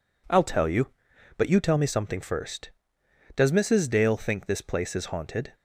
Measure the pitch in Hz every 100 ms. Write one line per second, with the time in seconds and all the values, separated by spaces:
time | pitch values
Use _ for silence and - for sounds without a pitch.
0 | _ _ - 185 - - 80 92 135 _
1 | _ _ - - 117 185 - 151 143 110
2 | 104 95 - 80 - - - _ _ _
3 | _ _ _ - 135 180 202 220 147 110
4 | 110 110 - 104 - 98 - 87 90 92
5 | - 87 80 107 135 _